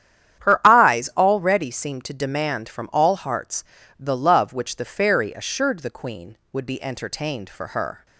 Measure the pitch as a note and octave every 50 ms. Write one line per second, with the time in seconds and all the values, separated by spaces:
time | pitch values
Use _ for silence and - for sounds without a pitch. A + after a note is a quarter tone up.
0 | _ _ _ _ _ _ _ _ - G3+ G3+ - - G#3 A3+ A#3+ A3 D3+ A#2+ A#2+
1 | B2 - _ - F#3 G3 G#3 G3+ E3 F#3 G3 G3+ D#3+ B2 A#2 - - D3 C#3 C3+
2 | - - C#3+ C3+ C#3+ C3+ C#3 D3 D#3 D3+ C#3 A2 A2 - - - A#2 - - D3+
3 | D#3 E3+ G3 F#3 - C#3 A#2+ G#2+ - _ - - - _ _ _ - _ _ _
4 | C3+ C#3+ C3+ B2 C3+ E3+ F3+ C#3+ G#2+ - B2 B2+ A#2+ - - - A#2+ - - -
5 | G3 G#3 G3 C#3+ A2 G2 - G2+ - - - - C4+ C#4 A#3+ E3+ C3+ A#2+ _ -
6 | - B2+ A2 F#2 E2+ F#2 G#2+ _ _ _ - C3+ B2+ B2 C3 - - C3+ B2 -
7 | A#2+ G2+ - - D3 D#3 C#3+ A2+ F#2+ - - - E2+ - - A#2 F#2+ A#1+ - -
8 | _ _ _